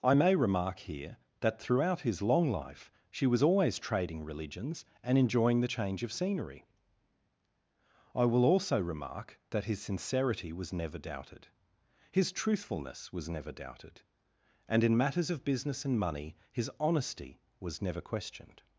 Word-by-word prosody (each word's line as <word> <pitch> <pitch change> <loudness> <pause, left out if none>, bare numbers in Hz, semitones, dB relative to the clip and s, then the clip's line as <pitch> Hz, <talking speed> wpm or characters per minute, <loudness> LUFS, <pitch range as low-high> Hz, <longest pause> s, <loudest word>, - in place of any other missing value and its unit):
I 130 +2 +7
may 180 +7 +7
remark 95 - +2
here 75 -1 -9 0.2
that 110 0 +1
throughout 165 +10 +2
his 115 - -1
long 135 +9 +4
life 75 - -6 0.2
she 135 - 0
was 120 +2 +4
always 185 +3 +5
trading 80 -4 -3
religions 80 - -7 0.2
and 125 +2 +4
enjoying 120 -1 +5
the 125 - +2
change 110 -6 -2
of 115 -2 -4
scenery. 185 +2 -3 1.5
I 125 - +3
will 120 +1 +5
also 190 +4 +5
remark 85 -7 -6
that 105 - -1
his 110 -3 -3
sincerity 110 -2 -1
was 85 +1 -7
never 85 -3 -4
doubted; - - -11 0.6
his 185 0 +2
truthfulness 200 - -3
was 85 -3 -6
never 80 -3 -6
doubted; - - -14 0.7
and 115 0 +4
in 115 0 +5
matters 140 +7 +2
of 155 -7 -4
business 135 0 -1
and 130 -3 +1
money 80 -5 -3 0.2
his 120 -3 -2
honesty 155 -3 -1 0.2
was - - -6
never - - -3
questioned. - - -8
120 Hz, 150 wpm, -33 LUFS, 90-140 Hz, 1.5 s, I